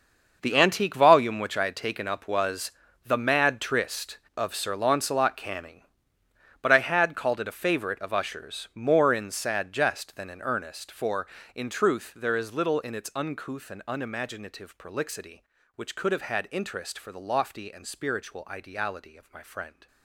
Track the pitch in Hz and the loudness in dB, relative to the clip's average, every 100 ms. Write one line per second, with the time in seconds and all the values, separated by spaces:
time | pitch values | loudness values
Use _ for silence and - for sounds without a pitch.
0 | _ _ _ _ 127 123 175 180 196 131 | _ _ _ _ 2 6 6 4 -2 8
1 | 143 160 117 110 104 104 98 92 110 - | 10 10 6 -2 -4 0 -2 -2 -6 -4
2 | 98 98 - 101 95 92 - _ _ _ | -4 -6 0 0 2 -2 -8 _ _ _
3 | - 120 120 143 143 123 - 127 - - | 0 0 4 4 4 2 -2 0 0 -6
4 | - - _ - 107 - 107 98 117 139 | -10 -14 _ -4 -4 -4 -4 0 2 2
5 | - 135 131 - 104 92 82 82 _ _ | 2 2 2 0 -8 -8 -10 -20 _ _
6 | _ _ _ _ _ _ 131 131 131 175 | _ _ _ _ _ _ 4 4 6 2
7 | 170 151 127 113 104 - 180 160 101 98 | 2 2 0 0 -4 -2 0 0 -2 -6
8 | 98 101 - - - - - - 123 160 | -2 -2 -2 -10 -12 -14 -14 -4 4 6
9 | 143 117 101 - 120 104 95 107 143 95 | 6 4 -2 -4 -2 -2 -2 0 0 0
10 | - - 92 90 120 117 80 - - - | -14 -12 -12 -8 -4 -4 -4 -14 -16 -4
11 | 117 98 90 - - - 123 - 208 120 | -2 -2 -4 -16 -16 -10 -8 2 2 2
12 | - - 117 113 110 123 170 151 120 113 | -6 -4 0 0 -2 -2 0 0 -2 -8
13 | - 135 151 143 - 135 - 101 - 135 | -8 -6 -6 -6 -8 -10 -10 -12 -8 -6
14 | 120 110 123 110 101 - 95 _ 87 104 | -6 -6 -8 -10 -14 -14 -18 _ -8 -6
15 | 156 - 85 82 _ _ _ - 113 - | -4 -8 -12 -20 _ _ _ -12 -10 -4
16 | 196 - - 110 - - 101 95 87 - | -2 -2 0 -2 -2 -8 -6 -8 -10 -12
17 | - 92 98 131 131 - 101 90 90 - | -12 -12 -2 0 -2 -8 -14 -14 -14 -6
18 | 143 113 - 90 82 98 95 98 107 90 | -4 -4 -6 -14 -12 -14 -10 -4 -4 -6
19 | 80 80 _ 82 - - 80 76 - _ | -16 -20 _ -20 -12 -10 -10 _ -20 _